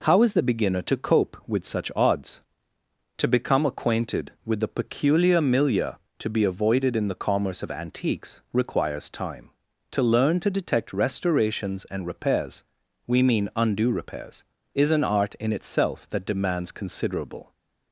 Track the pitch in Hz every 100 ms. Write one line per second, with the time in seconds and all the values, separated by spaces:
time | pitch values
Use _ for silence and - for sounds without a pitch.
0 | - 185 233 190 123 117 101 92 - 135
1 | - 160 104 - - 101 - 95 - -
2 | 120 80 67 - _ _ _ _ _ _
3 | _ - 131 120 - 139 151 - - 113
4 | 117 90 73 _ 113 110 107 - - -
5 | 143 156 180 175 143 123 147 101 71 -
6 | _ _ - 110 101 92 107 127 131 113
7 | 104 92 - 101 101 90 90 73 85 -
8 | 170 104 - - _ 123 127 92 78 73
9 | - - 90 65 58 _ _ _ _ -
10 | 123 117 139 175 202 190 - 123 - 98
11 | 123 - 175 147 110 104 101 95 - 95
12 | 87 85 139 113 71 - _ _ _ _
13 | - 123 127 113 101 - 113 104 120 95
14 | - 62 57 - _ _ _ - 147 156
15 | 104 104 104 - 110 107 - - 107 69
16 | - 101 92 98 98 90 87 - 95 -
17 | 104 90 71 - - _ _ _ _